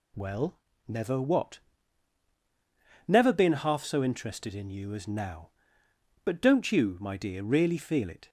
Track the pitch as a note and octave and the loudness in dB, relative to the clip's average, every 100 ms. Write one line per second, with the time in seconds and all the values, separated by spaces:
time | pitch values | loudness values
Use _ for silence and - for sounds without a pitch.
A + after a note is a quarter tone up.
0 | _ - G2 G2+ D#3+ _ _ _ - A2+ | _ -8 -6 -4 -4 _ _ _ -10 -8
1 | A2+ C3 C3+ E3+ - - _ _ _ _ | -4 -2 0 -2 -2 -12 _ _ _ _
2 | _ _ _ _ _ _ _ _ _ _ | _ _ _ _ _ _ _ _ _ _
3 | - G#3+ B3+ F3+ F3+ C#3+ D#3 D3 - D3 | 4 6 6 6 4 4 0 -2 -2 0
4 | C3 A#2+ A2+ - A2 G2+ G2 G2 G2 G#2 | 0 -2 -8 -10 -10 -10 -10 -10 -8 -8
5 | G2 G#2 G2 E2 E2 _ _ _ _ _ | -6 -6 -6 -10 -18 _ _ _ _ _
6 | _ _ - E3+ B3+ C#4 - G3 G#2 F#2 | _ _ -6 2 4 4 4 2 2 -2
7 | G2+ G2 G#2+ F#2 G#2 D3 E3+ E3+ - D#3 | -8 -6 -6 -6 2 4 4 0 -2 -2
8 | F#2 - - | -2 -10 -20